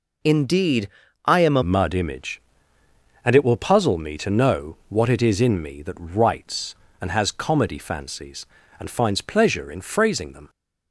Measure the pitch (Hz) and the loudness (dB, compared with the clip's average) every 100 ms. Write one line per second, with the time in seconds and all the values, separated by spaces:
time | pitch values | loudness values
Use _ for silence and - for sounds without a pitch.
0 | _ _ 156 156 131 180 185 123 101 _ | _ _ 0 2 2 0 2 -2 -4 _
1 | _ _ - 180 160 139 87 95 85 90 | _ _ 0 4 4 4 2 0 0 -2
2 | 82 65 - - _ _ _ _ _ _ | -4 -8 -12 -14 _ _ _ _ _ _
3 | _ _ 120 131 127 120 - 202 170 85 | _ _ 4 4 4 0 4 4 4 0
4 | 76 76 98 104 131 80 73 - _ 101 | -4 -8 0 2 2 0 -4 -16 _ 0
5 | 117 123 117 95 123 95 76 71 78 87 | 2 2 2 2 2 0 -4 -10 -12 -12
6 | 85 92 113 76 - - - - _ _ | -6 2 2 2 -8 -10 -10 -16 _ _
7 | 95 107 101 - - 156 98 73 - 78 | -4 -2 -2 -4 0 0 0 -4 -8 -8
8 | 69 - 71 69 - _ _ _ 85 - | -8 -14 -14 -16 -18 _ _ _ -8 -2
9 | 113 98 - 208 220 - 69 85 - - | 0 0 -2 0 2 0 -8 -14 -6 -2
10 | 220 170 76 67 - _ _ _ _ | 0 -2 -8 -14 -20 _ _ _ _